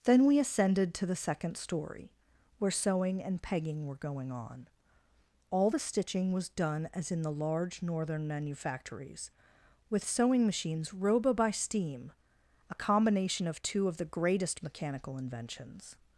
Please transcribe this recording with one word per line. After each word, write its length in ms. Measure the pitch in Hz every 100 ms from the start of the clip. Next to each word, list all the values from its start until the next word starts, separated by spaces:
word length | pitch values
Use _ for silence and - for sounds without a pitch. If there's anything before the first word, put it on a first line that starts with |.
Then 200 | - 254
we 140 | 277 285
ascended 560 | 269 - 190 196 185
to 100 | -
the 100 | 180
second 420 | 180 - 147 170 -
story, 520 | - 160 151 - - _ _ _ _ _
where 140 | 196
sewing 500 | - 202 185 185 185
and 220 | - 180
pegging 420 | - 175 160 151
were 120 | 147 135
going 340 | 147 139 131
on. 360 | 123 113 127 123 _ _ _ _ _ _ _ _
All 180 | 185 202
the 140 | 294
stitching 500 | - - 185 190 185
was 180 | 185 170
done 400 | - 160 151 160
as 160 | 185 160
in 120 | 170
the 100 | 160
large 500 | 147 156 160 180 -
northern 460 | 175 165 156 156 151
manufactories, 1040 | 147 147 139 156 131 - 110 135 - - _ _ _ _ _ _
with 160 | 208 -
sewing 400 | - 240 254 226
machines 480 | - 170 160 156
roba 400 | 190 196 233 254
by 160 | 233 226
steam 600 | - - 214 165 131 147 - _ _ _ _ _
a 60 | -
combination 720 | - 208 220 202 190 - 170
of 140 | 156
two 260 | - 202 196
of 80 | 160
the 80 |
greatest 580 | 160 - 170 190 180 -
mechanical 540 | 151 - 151 135 - 135
inventions. 800 | 127 120 117 - 127 - - - _